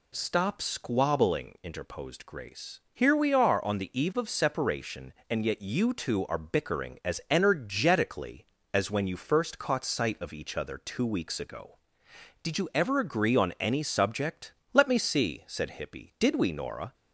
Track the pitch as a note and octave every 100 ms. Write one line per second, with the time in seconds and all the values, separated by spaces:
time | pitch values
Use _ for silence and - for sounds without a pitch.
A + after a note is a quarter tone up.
0 | _ - - F3 F#3+ - - - - A#2+
1 | C#3 C#3+ G#2 D2+ A#1+ - F2 D#2+ C2+ -
2 | C2+ B1+ - C#2 B1+ - - - _ -
3 | C4 D4+ D4 C4+ A3 G#2 G#2 G#2 F#2+ B2
4 | D#3+ B3 A3+ - D3+ - B2 C#2+ - C2+
5 | C2 - _ A2+ A2 G#2 G2 B2+ A#3+ B3
6 | - G#2 F#2 E2 D#2 D3+ - D#2 B1+ -
7 | F2+ F2 - D#3+ G3+ F3 G#2+ G2 C#3+ F3+
8 | - - B1+ A#1+ _ _ _ G2+ F#2+ G#2
9 | F#2 F2+ - D3+ E3 - - C3 - -
10 | A2+ - E2+ D2+ D2 - C#2 C#2 - -
11 | A#2+ G2+ D#2+ - D2 - - _ _ _
12 | _ - - _ E3 D#3+ F#3+ - F#3 C#4
13 | F#3+ A2 G#2+ B2 F#2 - G2+ C#3 D3+ -
14 | G2+ - D3+ _ - _ _ C4+ C#4 B3
15 | - D3+ G2 B1 - - D2+ - D2 -
16 | - _ B3+ C#4+ A2 D2 B1+ A1 F#2 _
17 | _